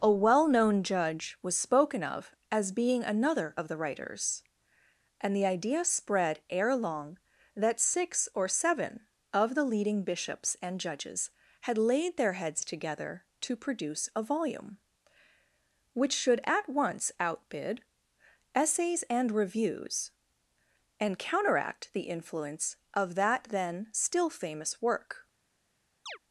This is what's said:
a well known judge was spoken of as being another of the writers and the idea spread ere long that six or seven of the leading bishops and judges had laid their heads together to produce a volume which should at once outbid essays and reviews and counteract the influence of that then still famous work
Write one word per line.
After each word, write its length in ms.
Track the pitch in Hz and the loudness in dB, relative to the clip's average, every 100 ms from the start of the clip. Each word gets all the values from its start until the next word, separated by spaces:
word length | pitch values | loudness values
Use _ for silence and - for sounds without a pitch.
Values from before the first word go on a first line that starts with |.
a 80 | 214 | 6
well 360 | 202 214 269 320 | 6 6 6 6
known 340 | 240 220 202 | 6 6 4
judge 560 | 180 190 160 160 - - | 2 0 0 -2 -10 -10
was 120 | 180 | -4
spoken 480 | - - 254 294 226 | -2 4 4 4 0
of 300 | 139 - - _ _ | -4 -6 -10 _ _
as 200 | 220 196 | 0 0
being 320 | 196 240 254 | 0 2 2
another 500 | - 214 277 302 156 | 0 2 2 0 -2
of 120 | - 156 | -6 -6
the 100 | 160 | -4
writers 640 | 156 135 - - - - _ _ _ _ _ _ _ _ | -4 -4 -10 -4 -4 -4 _ _ _ _ _ _ _ _
and 160 | 202 | -2
the 100 | 196 | 2
idea 400 | 196 185 208 311 | 2 0 -2 0
spread 560 | 349 - - 196 170 156 _ | 0 -2 0 2 2 -2 _
ere 260 | 180 220 | -2 0
long 440 | 262 202 151 147 180 _ _ _ | 0 -2 -4 -8 -16 _ _ _
that 240 | - 214 233 | 0 0 2
six 480 | - 349 349 - - | 0 0 -2 -2 -2
or 140 | - 190 | -2 0
seven 540 | - 330 311 165 - _ _ _ | 2 2 0 -2 -8 _ _ _
of 220 | 202 233 | 2 2
the 100 | 262 | 2
leading 400 | 277 220 208 208 | 2 2 2 0
bishops 540 | 180 175 - 147 - - | 0 -4 -4 -6 -6 -6
and 180 | 180 185 | -6 -4
judges 520 | 175 143 - - - _ _ _ | -6 -6 -8 -6 -8 _ _ _
had 160 | - 220 | -2 2
laid 380 | 220 269 349 339 | 4 2 0 0
their 160 | 220 | 0
heads 320 | 185 165 156 | 0 -4 -4
together 640 | - 160 160 151 147 170 _ _ | -6 -6 -6 -6 -8 -10 _ _
to 160 | - 233 | -6 -4
produce 500 | - 240 151 151 - 220 | -4 -4 -4 -4 -4 -4
a 60 | |
volume 560 | 220 302 311 - - 196 _ _ _ _ _ _ _ _ _ _ _ | -2 -2 -2 -4 -12 -18 _ _ _ _ _ _ _ _ _ _ _
which 220 | 240 269 | 0 0
should 260 | - 269 233 - | 2 4 4 4
at 240 | 359 403 | 0 0
once 420 | 269 233 - - - | 0 0 -2 -6 -2
outbid 640 | 175 160 _ 151 139 240 _ _ _ _ - _ _ | -2 -2 _ -8 -6 -6 _ _ _ _ -20 _ _
essays 480 | - 302 - 349 339 - | 0 2 2 0 -2 -2
and 220 | 240 254 | 0 2
reviews 800 | 214 196 220 214 - - - - _ _ _ _ _ _ _ _ _ | 0 0 0 0 -2 -6 -8 -8 _ _ _ _ _ _ _ _ _
and 200 | 208 185 | -4 -2
counteract 720 | - 359 403 160 - - - | -2 0 2 2 0 -8 -8
the 160 | 196 - | -8 -6
influence 680 | 170 - 160 147 156 - - _ | -8 -6 -6 -6 -6 -8 -8 _
of 220 | 202 190 175 | -2 -2 2
that 340 | 202 254 - | 2 0 -2
then 380 | 196 180 175 220 | -4 -2 -4 -6
still 360 | - - 349 330 | -4 0 0 0
famous 500 | - 165 156 156 - | -2 -8 -6 -8 -2
work 440 | 233 214 - - - _ _ _ _ _ _ _ - - _ | -2 -2 -4 -18 -18 _ _ _ _ _ _ _ -16 -16 _